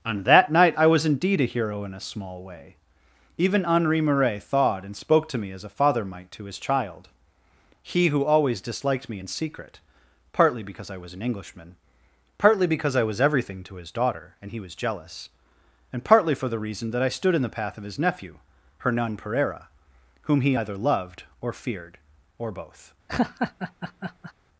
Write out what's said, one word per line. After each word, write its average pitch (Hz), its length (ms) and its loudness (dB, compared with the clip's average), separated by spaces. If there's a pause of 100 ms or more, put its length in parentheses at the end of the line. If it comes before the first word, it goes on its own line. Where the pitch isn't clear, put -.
On 104 200 -2
that 151 280 6
night 165 260 6
I 160 100 6
was 160 180 4
indeed 165 360 2
a 120 100 2
hero 104 340 -2
in 95 80 -10
a 95 60 -12
small 92 420 -10
way. 85 340 -16 (640)
Even 185 280 2
Henri 165 360 4
Marais 139 380 2
thawed 113 440 0
and 98 140 -10
spoke 156 320 4
to - 80 -4
me 101 140 -4
as 95 120 -12
a 104 60 -12
father 139 340 2
might 92 280 -12
to 107 140 -12
his 98 120 -10
child, 98 520 -4 (760)
he 175 240 2
who 143 160 2
always 143 380 2
disliked 135 480 -4
me 104 100 -8
in 95 100 -10
secret, - 520 -8 (520)
partly 135 320 4
because 98 260 -12
I 95 80 -8
was 87 160 -14
an 90 80 -10
Englishman, 98 540 -6 (600)
partly 196 300 6
because 151 280 0
I 123 80 4
was 107 160 -2
everything 120 440 2
to 95 120 -14
his 87 160 -12
daughter 85 500 -4
and 101 100 -12
he 117 100 -8
was 90 140 -14
jealous, 92 540 -6 (640)
and 120 120 -6
partly 165 320 4
for - 120 -4
the 113 120 -2
reason 107 320 -6
that 123 120 0
I 131 60 2
stood 185 260 0
in 147 60 2
the 120 80 0
path 104 280 -6
of 107 60 -12
his 101 160 -10
nephew, 151 400 -2 (400)
Hernan 117 380 -2
Pereira, 107 500 -4 (560)
whom 143 180 2
he 135 140 2
either 107 240 -2
loved 98 460 -2 (180)
or 120 120 -4
feared, 87 440 -10 (400)
or 113 140 -6
both. - 420 -16 (1700)